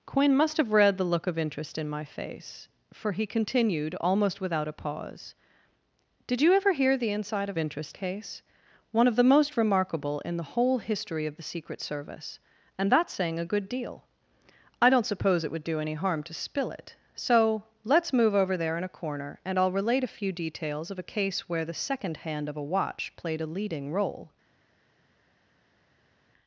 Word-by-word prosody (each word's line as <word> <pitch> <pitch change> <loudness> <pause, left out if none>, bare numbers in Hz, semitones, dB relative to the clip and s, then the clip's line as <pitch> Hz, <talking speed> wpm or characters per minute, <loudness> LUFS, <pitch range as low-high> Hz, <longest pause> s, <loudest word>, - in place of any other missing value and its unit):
Quinn 275 0 +4
must 310 +2 +3
have 280 -9 +2
read 205 -2 +7
the 190 - +1
look 175 -1 -1
of 175 -2 -1
interest 155 -2 -4
in 155 -1 -3
my 150 0 -5
face, 150 - -10 0.2
for 210 -2 -4
he 220 +4 -1
continued, 210 - 0
almost 195 +2 +1
without 160 -5 -1
a 155 - -5
pause: 150 -1 -8 0.9
"Did 250 0 -1
you 335 +4 +8
ever 395 0 +5
hear 270 -3 +3
the 235 -4 -1
inside 205 -1 -2
of 185 -5 -3
interest 155 -2 -4
case? 190 +2 -7 0.5
One 235 +2 +5
of 235 - +2
the 245 - +6
most 290 +2 +6
remarkable 185 -9 +1
in 175 - -4
the 170 +4 -7
whole 250 +1 +3
history 165 -8 -3
of 150 - -8
the 165 - -14
Secret 165 -1 -8
Service, 150 +1 -7 0.4
and 195 +1 +1
that's 345 - +4
saying 165 -3 -2
a 170 - -2
good 205 +1 -1
deal. 250 +2 -6 0.8
I 245 - +10
don't 250 -4 +4
suppose 185 -4 +1
it 150 - -4
would 165 -2 -5
do 160 -1 -2
any 155 0 -3
harm 160 -1 -1
to 165 - -12
spill 275 +10 -3
it, - - -14 0.2
so 220 -3 +3 0.2
let's 330 +7 +4
move 230 -5 +4
over 190 -2 +3
there 165 -1 -1
in 170 - -3
a 185 - -5
corner 145 -5 -7
and 190 0 -2
I'll 185 0 +4
relate 235 +7 +1
a - - -5
few 195 -2 -2
details 160 -1 -5
of 195 - -8
a 180 - -9
case 195 -3 -1
where 165 -2 -1
the 170 - -7
second 195 - -3
hand 150 -2 -5
of 150 - -8
a 145 - -4
watch 185 +7 -2
played 160 -1 -4
a - - -2
leading 160 -5 -5
role." 200 +3 -3
190 Hz, 195 wpm, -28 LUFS, 160-225 Hz, 0.9 s, I